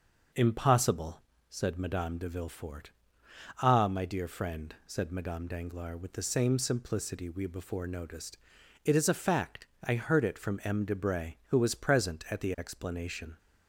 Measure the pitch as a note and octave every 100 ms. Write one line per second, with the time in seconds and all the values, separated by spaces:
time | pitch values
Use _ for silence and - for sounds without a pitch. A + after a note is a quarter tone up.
0 | _ _ _ - A#2 A2+ C#3 B2 - E2+
1 | D#2+ - _ _ _ - G2 E2+ F#2 F#2+
2 | E2+ E2+ F2+ F2 E2 - E2 D2 - _
3 | _ _ - - - - B2+ A#2+ G#2 F#2+
4 | F#2 G2 F2 - F#2 E2 D#2 - - -
5 | E2+ F#2 F2 E2+ F2 F2 E2+ E2+ E2+ E2+
6 | F#2 - F#2 C3+ B2 B2+ - B2 - G#2+
7 | - F2+ F2 F2 F#2+ F2+ - F#2+ F2+ F2+
8 | E2 D#2+ - - _ - - _ - D3+
9 | E3+ - - E3 F2 - - _ - A#2+
10 | - D#3+ G#2+ - - G2 G#2 G#2 G#2 G2+
11 | G2 F2+ D#2+ - _ C3+ A#2 - - C#3
12 | F#2 D#2+ - G#2+ G2 F2+ E2+ - F#2 F2
13 | F2 - D#2 D#2+ _ _